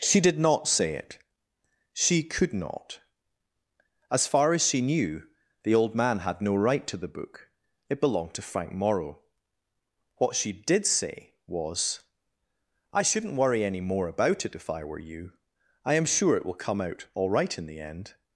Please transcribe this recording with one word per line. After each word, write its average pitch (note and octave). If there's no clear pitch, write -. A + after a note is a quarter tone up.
She -
did E3+
not D#3
say D#2+
it. -
She E3
could -
not. -
As B2+
far D3+
as E3
she C3
knew, B2
the A2
old A2+
man A#2
had F2
no G2+
right A2+
to G2
the E2+
book; -
it C#3
belonged F#2+
to -
Frank -
Morrow. F#2+
What -
she G#2
did F3
say -
was, E2+
"I G3+
shouldn't G#3+
worry B2+
any G2
more F#2
about A#2+
it -
if -
I D#2+
were D2+
you. D#2+
I C#3
am D#3+
sure D#3
it -
will -
come G2+
out F2+
all F#2+
right C#3+
in E2
the D#2
end." D#2